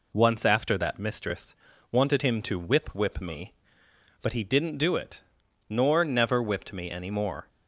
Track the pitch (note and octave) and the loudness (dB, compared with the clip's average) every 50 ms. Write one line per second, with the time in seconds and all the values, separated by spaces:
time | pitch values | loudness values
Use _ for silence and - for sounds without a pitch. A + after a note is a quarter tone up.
0 | _ _ - G#2 A2+ A#2 A#2 A2 - A2 G#2 A2 - - G#2+ F2+ F2+ D#2+ - - | _ _ 2 4 4 4 4 2 4 4 4 2 2 0 0 0 0 -2 -2 -4
1 | G2+ G#2+ - - - - E2+ - - - - _ _ - - _ _ _ - A#2+ | -6 -6 -6 -6 -6 -6 -6 -6 -8 -16 -16 _ _ -20 -20 _ _ _ 2 2
2 | C3+ C#3+ D3 C3 - C3 A#2 A2 - - G#2 F2+ E2+ F2 B2 D#3 - - - G2 | 4 4 2 2 2 0 0 0 -2 -4 -4 -4 0 2 0 0 0 -2 -2 -2
3 | G#2 F#2+ - - F#2+ E2+ D#2+ C#2+ F2+ - _ _ _ _ _ _ _ _ _ _ | -2 0 0 -4 -6 -6 -6 -8 -10 -14 _ _ _ _ _ _ _ _ _ _
4 | _ _ _ _ - C#3 - A#2+ G#2 - C3+ C#3+ E3 E3 D3+ C#3 D3 F3+ F3 F#2+ | _ _ _ _ -6 -4 -2 -2 -2 0 0 0 0 0 -2 -2 -2 0 0 -2
5 | - - - - _ _ _ _ _ _ _ _ _ _ G#2+ A#2 B2+ C#3+ D3+ E3 | -4 -6 -16 -20 _ _ _ _ _ _ _ _ _ _ 0 2 2 4 4 2
6 | E3+ D#3 C3 A#2+ A#2+ A2+ B2 B2 A#2+ G#2 G2+ F#2 - - - F#2 F2 F2 D#2+ F2+ | 2 2 2 2 2 2 2 0 0 0 -2 -4 -4 -10 -10 -8 -8 -8 -8 -8
7 | F2+ F#2+ G#2 G#2 G#2 G2 D2+ C#2+ - _ _ _ _ | -8 -4 -2 -2 -2 -2 -4 -6 -12 _ _ _ _